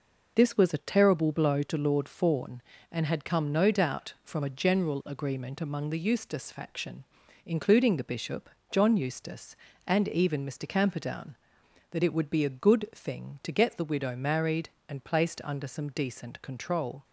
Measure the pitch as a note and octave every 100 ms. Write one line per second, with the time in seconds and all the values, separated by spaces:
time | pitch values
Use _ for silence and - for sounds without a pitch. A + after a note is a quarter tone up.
0 | _ _ _ - A#3+ - F3+ F3+ - G3+
1 | G3+ E3 D#3 D3+ D3+ C#3+ D3 D3+ D3 C#3+
2 | C#3 - F3 C#3 - B2 _ - _ E3+
3 | D#3 D#3+ - E3+ D3 D3+ G3+ G#3 D#3 -
4 | - - - D#3+ C#3 C3 F#3 F#3+ E3+ C#3
5 | - C#3 C#3+ C3+ B2 C#3 D3+ D3 D3 E3
6 | F#3 A#3 - D3 - - - - - C3
7 | - _ _ - - E3 - A3+ B3 D#3
8 | - B2 - C3+ - _ _ G3 G#3+ A3
9 | B2+ - - F3+ - - - _ - G3
10 | F#3+ E3 F3+ D3 C#3 - D#3 G3 G3+ D#3
11 | C3 A#2+ C3 - _ _ _ _ _ E3+
12 | E3+ D3+ D3 D#3+ C#3+ C3 G3+ A3+ G#3+ -
13 | - B2 B2+ C#3 - C#3 A#3 - D#3 D3
14 | C3 B2 C#3 D#3+ D#3+ D#3+ D#3+ _ - C#3
15 | - D#3+ E3 - - C#3+ C3+ - D3 D3
16 | C3+ - A#2 - - B2+ - F3 B2+ C3
17 | _